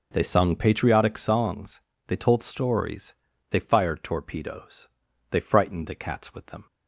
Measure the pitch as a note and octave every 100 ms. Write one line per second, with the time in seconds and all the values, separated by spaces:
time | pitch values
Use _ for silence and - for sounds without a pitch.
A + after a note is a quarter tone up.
0 | _ - E2+ F2+ F2+ E2 A2 A2 B2 G#2+
1 | G#2+ - - A2+ A2 F2 - - _ _
2 | - F#2 - A#2+ - - B2+ A2 E2 E2
3 | - _ _ _ _ F#2+ - A2 F2+ D#2+
4 | - D#2+ - E2 D2 - - - - _
5 | _ _ _ F2 - G#2+ F2 F2 D#2 -
6 | - C#2+ - F2+ - - - _